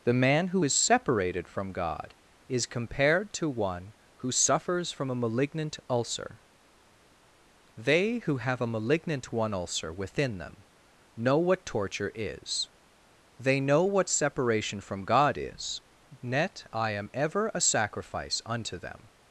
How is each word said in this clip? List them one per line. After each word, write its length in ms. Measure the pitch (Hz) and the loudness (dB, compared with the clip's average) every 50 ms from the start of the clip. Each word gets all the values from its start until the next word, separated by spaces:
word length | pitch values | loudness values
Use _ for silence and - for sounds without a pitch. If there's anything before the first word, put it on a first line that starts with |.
| _ | _
The 100 | 123 120 | 2 4
man 340 | 127 127 131 139 156 185 | 4 4 4 4 4 2
who 180 | 185 175 196 | 2 2 2
is 100 | 156 135 | 2 4
separated 760 | - - - - 226 247 - - 127 104 92 90 90 90 82 - | 6 4 6 6 6 4 4 2 2 2 2 0 0 -2 -6 -4
from 240 | - - 98 98 | -6 -6 -6 -6
God 420 | 90 95 87 80 76 - - - - _ _ _ _ _ _ | -4 -4 -2 -2 -4 -6 -8 -12 -16 _ _ _ _ _ _
is 200 | - 131 123 117 | -4 -2 -2 -2
compared 680 | - - 127 117 - - - 139 147 160 185 214 208 | -2 -4 -6 -6 -6 0 2 4 4 4 2 0 -4
to 160 | - - 175 151 | -6 -4 -2 -2
one 440 | 127 117 104 95 90 87 92 104 - _ _ _ - | 0 0 -2 -2 -2 -6 -10 -14 -18 _ _ _ -14
who 140 | - - 131 | -6 -4 -2
suffers 640 | 123 - - - 135 165 - - 180 180 175 - | 2 2 4 4 4 2 2 0 -2 -2 -2 -6
from 180 | - - 143 131 | -6 -6 -4 -4
a 40 | 127 | -2
malignant 640 | 123 120 113 113 120 143 143 - 160 156 151 - - _ - | 0 0 0 2 2 0 0 -2 -6 -6 -6 -8 -12 _ -2
ulcer: 520 | 123 120 117 - - - - - - - _ _ _ _ _ _ _ _ _ _ _ _ _ _ _ _ _ _ _ _ _ _ _ _ _ - _ | -2 -2 0 -2 -6 -8 -8 -12 -14 -16 _ _ _ _ _ _ _ _ _ _ _ _ _ _ _ _ _ _ _ _ _ _ _ _ _ -20 _
They 420 | - 110 139 147 170 196 220 240 233 | -4 2 4 4 4 4 2 -2 -2
who 180 | - - 147 | 0 -2 -2
have 240 | 127 113 135 127 123 | 0 0 -2 -2 0
a 60 | 123 | -2
malignant 680 | 117 113 110 107 117 151 170 - 175 156 131 - - | -2 -2 -2 2 2 0 0 0 -4 -6 -6 -6 -4
one 200 | - 113 110 110 | -2 -2 -2 0
ulcer 400 | 101 92 87 - - - - 82 | -2 -4 -4 -4 -6 -6 -6 -6
within 460 | 95 98 98 95 - - 143 127 104 90 | -6 -6 -8 -6 -2 -2 -2 -2 -4 -8
them 240 | 73 - - - - _ _ _ _ _ _ _ _ _ _ | -10 -12 -14 -20 -20 _ _ _ _ _ _ _ _ _ _
know 240 | 113 113 127 139 156 | -2 2 2 4 4
what 260 | 175 175 185 180 - | 4 2 2 0 -2
torture 460 | - - 113 98 95 - - 104 95 - | -4 -2 -2 -2 -2 -4 -4 -6 -6 -4
is. 560 | 110 107 85 - - - - - - - - _ _ _ _ _ _ _ _ _ _ _ _ _ - | -6 -6 -6 -6 -10 -8 -8 -6 -6 -6 -8 _ _ _ _ _ _ _ _ _ _ _ _ _ -2
They 200 | 117 135 135 139 | 0 2 2 2
know 260 | 135 139 143 156 180 | 4 4 4 4 4
what 220 | 202 196 196 175 | 4 2 2 2
separation 760 | - - - 156 143 - - 127 120 110 107 104 - - 98 | 2 0 0 0 0 0 0 2 2 2 2 0 -2 -6 -8
from 220 | - - 101 98 95 | -8 -8 -8 -8 0
God 320 | 98 113 131 147 139 107 | 4 4 6 6 4 2
is; 460 | 76 69 62 - - - - - - _ _ - _ _ _ 139 - | -2 -6 -8 -8 -10 -10 -8 -10 -10 _ _ -20 _ _ _ -18 -12
net 460 | - 120 123 139 165 196 - - - - | -6 -2 0 0 -2 -2 -4 -14 -16 -8
I 200 | - 113 113 110 | -4 -4 -2 -2
am 180 | 104 101 104 101 - | -2 -4 -6 -6 -4
ever 340 | 127 147 156 - 202 214 220 - | -2 -2 -2 0 -2 -4 -2 -2
a 60 | - | 0
sacrifice 800 | - - - 123 107 104 - 104 95 - - 87 71 73 - - - | 0 2 2 2 0 0 -4 -10 -10 -6 -8 -8 -6 -4 -6 -6 -4
unto 320 | - 117 117 107 - - | -4 -6 -6 -4 -8 -10
them. 320 | 87 - - - - - 104 _ _ _ _ | -10 -10 -12 -14 -14 -20 -20 _ _ _ _